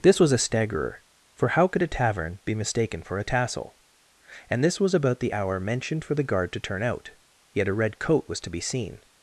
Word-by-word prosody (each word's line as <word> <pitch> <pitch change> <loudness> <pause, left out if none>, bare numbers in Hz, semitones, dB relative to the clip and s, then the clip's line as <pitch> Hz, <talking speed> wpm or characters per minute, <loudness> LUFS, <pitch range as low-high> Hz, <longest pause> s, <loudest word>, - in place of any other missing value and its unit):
This 190 +3 +9
was 170 -6 +7
a 125 - +5
staggerer; 110 -3 0 0.3
for - - +2
how 170 +3 +6
could 190 -1 +1
a - - +1
tavern 100 - -1
be 110 - -2
mistaken 110 -5 -1
for 95 - -5
a - - -2
tassel? 125 0 -2 0.7
and 125 - +1
this 170 +2 +3
was 195 -1 +4
about 130 -7 +2
the 120 - -1
hour 95 -2 -1
mentioned 125 +10 -3
for 150 - -1
the 150 - +2
guard 95 -9 -1
to - - -5
turn - - -4
out; - - -3 0.4
yet 100 - +1
a 100 - +1
red 110 +1 0
coat 155 -3 +2
was - - -4
to - - -9
be 85 -1 -7
seen. 125 +1 -4
120 Hz, 230 wpm, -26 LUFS, 100-150 Hz, 0.7 s, This